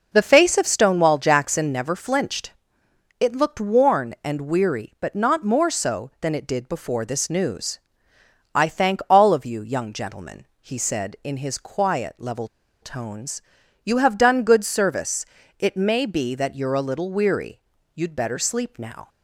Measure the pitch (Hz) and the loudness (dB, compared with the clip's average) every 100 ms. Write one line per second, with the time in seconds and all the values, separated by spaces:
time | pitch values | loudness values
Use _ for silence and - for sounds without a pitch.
0 | _ 208 - 277 349 - - - 208 180 | _ 0 6 6 8 2 0 2 4 6
1 | 160 147 156 147 139 - 156 127 123 180 | 4 4 4 2 2 -2 -2 -2 -4 -6
2 | - 269 - - - _ _ _ _ _ | -2 -2 -2 -8 -12 _ _ _ _ _
3 | _ _ 240 254 294 - 202 233 277 175 | _ _ -2 0 -2 -2 2 4 4 2
4 | 120 - 147 147 143 175 196 131 - _ | -2 -8 -6 -6 -2 0 0 -2 -8 _
5 | 170 202 233 320 208 247 339 - 131 101 | -6 -2 -2 0 0 0 0 -2 -4 -4
6 | 127 _ 160 151 - 127 123 170 - 120 | -10 _ -4 -4 -4 -6 -6 -10 -4 -4
7 | 113 131 - 165 170 92 - - _ _ | -4 -6 -4 -2 -4 -4 -10 -12 _ _
8 | _ _ _ _ _ - 156 - 190 196 | _ _ _ _ _ 0 0 0 -2 -2
9 | - 190 208 151 123 113 107 131 110 107 | 6 8 8 4 -2 -8 -6 -6 -6 -8
10 | 101 95 82 50 _ _ - 123 - 113 | -10 -10 -16 -18 _ _ -12 -6 -4 -4
11 | 98 - 143 135 139 - - - 196 160 | -6 -8 -10 -8 -8 -10 -10 -4 -2 -2
12 | 101 - 123 117 110 _ _ _ - 127 | -6 -10 -10 -8 -10 _ _ _ -14 -12
13 | 117 104 135 - _ _ _ _ - 240 | -10 -10 -12 -14 _ _ _ _ -2 2
14 | 269 208 240 254 220 226 208 - 196 - | 2 4 4 4 4 4 4 0 0 -2
15 | - - - _ _ _ 202 190 202 233 | -6 -8 -10 _ _ _ -4 0 0 0
16 | 269 160 123 127 139 135 131 135 135 131 | -2 -2 -4 -4 -6 -4 -2 -2 -2 -4
17 | 185 190 208 135 64 - _ _ _ - | -4 0 0 0 -6 -16 _ _ _ -8
18 | 170 147 113 127 - 240 240 - 113 107 | -6 -4 -4 -4 -4 -4 -6 -10 -16 -16
19 | 110 _ | -20 _